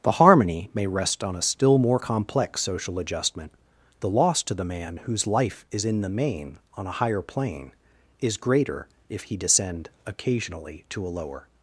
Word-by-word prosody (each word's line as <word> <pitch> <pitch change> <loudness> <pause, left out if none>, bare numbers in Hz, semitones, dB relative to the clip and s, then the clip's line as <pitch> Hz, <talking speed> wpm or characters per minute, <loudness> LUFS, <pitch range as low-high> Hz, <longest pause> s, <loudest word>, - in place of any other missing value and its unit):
The - - +3
harmony 85 +4 +7
may 100 -3 -2
rest 95 -1 -1
on 95 -2 -4
a 85 - -7
still 135 0 +5
more 125 -1 +3
complex 110 -4 -2
social - - -4
adjustment. - - -4 0.5
The - - -3
loss 165 - +3
to - - -4
the 95 - -5
man 85 -2 -8
whose 110 -3 -1
life 110 0 -1
is 105 +1 -2
in 110 -2 -1
the 95 - -5
main 95 - -4 0.2
on 95 - -9
a 90 - -7
higher 110 -3 -1
plane 90 - -7 0.5
is 110 - -1
greater 130 +5 0 0.2
if - - -9
he - - -7
descend 85 -5 +3 0.2
occasionally 80 -11 -5
to 100 - -6
a - - -6
lower. 85 -5 -10
100 Hz, 180 wpm, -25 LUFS, 90-120 Hz, 0.5 s, harmony